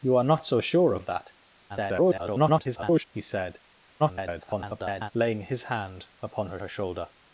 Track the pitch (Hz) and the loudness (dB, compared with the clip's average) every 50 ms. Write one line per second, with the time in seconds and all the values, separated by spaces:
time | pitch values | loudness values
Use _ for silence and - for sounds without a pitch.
0 | - 127 127 123 123 135 160 151 - - 135 117 - - - 170 180 147 101 87 | 4 4 4 4 6 4 2 2 2 0 0 2 2 4 4 4 6 4 2 0
1 | 87 - 87 87 - - _ _ _ _ _ _ _ _ 101 104 104 - - - | -4 -6 -6 -6 -6 -10 _ _ _ _ _ _ _ _ -6 -4 -2 -2 2 4
2 | 180 190 - - - - 104 123 151 147 156 156 - 135 120 - - - 170 156 | 4 4 4 2 -2 -4 2 2 4 4 4 2 2 -2 -6 -4 0 2 2 2
3 | - _ _ 107 - - - 101 92 90 - - _ _ _ _ _ _ _ _ | 2 _ _ -6 -6 -4 -2 -4 -4 -4 -8 -14 _ _ _ _ _ _ _ _
4 | 151 151 92 98 95 90 85 82 - - 107 101 104 104 117 - 104 95 98 95 | 0 0 0 -4 -6 -6 -6 -8 -6 -6 -6 -6 -4 -8 -8 -6 -4 -4 -4 -4
5 | 107 104 - 113 117 117 113 107 95 - 135 120 - - 123 110 101 95 92 95 | -6 -4 0 0 2 2 0 -4 -4 -4 -6 -6 -4 -4 -4 -4 -4 -8 -10 -14
6 | - _ _ _ - 104 - - 104 92 92 90 98 92 - - 101 92 90 90 | -18 _ _ _ -12 -8 -6 -6 -6 -6 -6 -8 -10 -10 -6 -6 -6 -4 -4 -6
7 | 85 - _ _ _ _ | -8 -10 _ _ _ _